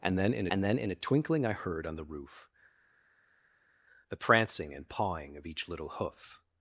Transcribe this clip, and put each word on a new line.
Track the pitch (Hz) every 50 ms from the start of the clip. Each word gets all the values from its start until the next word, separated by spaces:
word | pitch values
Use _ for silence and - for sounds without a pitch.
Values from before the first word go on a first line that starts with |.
And | - 90 92
then | 95 95 107 131
in | - 101
and | 85 90 98
then | 98 101 110 -
in | 117 101
a | 90
twinkling | - - - 135 147 156 - 160 156 131
I | 110 101
heard | - - 92 85 80 80
on | 82 80
the | 80 78
roof, | 76 78 71 69 - - - - _ _ _ _ _ _ _ _ _ _ _ _ _ _ _ _ _ _ _ _ _ _ _ _ _ _ _ _ _ - - _ _
The | -
prancing | - - - 117 113 110 - - - 82 73 69
and | 69 73 _
pawing | - - 107 95 87 80 73 71 71
of | 73 76
each | 85 78 - - -
little | 87 78 78 -
hoof. | - - 104 - - - - - - - _ _ _ _